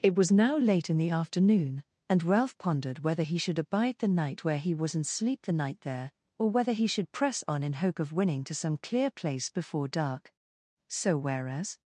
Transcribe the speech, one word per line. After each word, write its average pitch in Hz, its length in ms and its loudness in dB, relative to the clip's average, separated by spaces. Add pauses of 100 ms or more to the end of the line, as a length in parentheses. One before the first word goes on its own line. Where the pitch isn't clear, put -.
It 190 120 6
was 185 160 4
now 226 260 6
late 208 320 2
in 160 80 4
the 165 140 2
afternoon, 165 720 2 (260)
and 180 140 4
Ralph 208 340 0
pondered 139 460 -4
whether 160 180 0
he 165 180 -2
should 170 220 -2
abide 220 400 -2
the 214 100 0
night 160 360 0
where 151 160 0
he 165 160 -2
was 156 180 -2
and 160 100 0
sleep 240 380 -4
the 180 120 -2
night 147 300 -2
there, 131 300 -8 (260)
or 220 120 0
whether 240 240 0
he 220 120 0
should - 280 -2
press 277 340 -2
on 143 160 -2
in 147 80 -2
hope 165 260 -2
of 151 140 -4
winning 160 320 0
to 160 100 -8
some 151 220 -2
clear 262 340 -2
place 135 380 -4
before 151 400 -4
dark. 139 460 -4 (560)
So - 260 0
whereas 135 640 -4 (220)